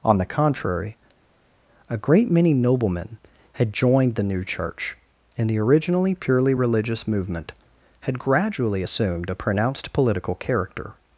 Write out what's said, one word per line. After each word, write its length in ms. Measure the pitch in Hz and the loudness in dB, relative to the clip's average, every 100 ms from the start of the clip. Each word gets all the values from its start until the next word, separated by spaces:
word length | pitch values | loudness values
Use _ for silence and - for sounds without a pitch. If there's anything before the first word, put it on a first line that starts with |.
On 140 | 113 101 | 4 2
the 80 | |
contrary, 720 | 90 - 151 131 104 87 101 - _ _ _ _ _ _ _ _ _ | 2 0 0 0 -4 -4 -6 -12 _ _ _ _ _ _ _ _ _
a 80 | 117 | -4
great 340 | - 175 233 | 4 4 4
many 220 | 170 170 | 2 4
noblemen 680 | 135 123 127 110 87 82 113 - _ _ | 4 2 2 0 -2 -6 -16 -20 _ _
had 200 | - 120 | -4 -2
joined 420 | - 127 131 131 | 2 2 4 2
the 80 | 107 | 0
new 220 | 101 95 | -2 -2
church 520 | 92 - 87 - - - _ _ _ - | -4 -6 -8 -8 -12 -12 _ _ _ -4
and 120 | 113 | -2
the 100 | 110 | 0
originally 560 | 107 156 156 180 190 | 4 4 4 0 0
purely 400 | 180 - 127 135 | -2 0 2 2
religious 540 | 131 123 113 113 113 - | 2 2 0 0 -4 -2
movement 440 | 104 92 85 80 - _ _ _ _ | -2 -2 -6 -8 -18 _ _ _ _
had 180 | - 127 | -6 -4
gradually 640 | 135 135 214 202 113 98 | 0 2 0 -2 -2 0
assumed 480 | 87 - 104 87 87 | -2 0 -2 -2 -6
a 60 | |
pronounced 580 | 92 - 101 120 - - | -4 0 0 0 -4 -6
political 420 | - 127 95 - | 0 0 0 -4
character. 580 | 92 - 117 90 - - - _ | -6 -2 -2 -4 -8 -14 -16 _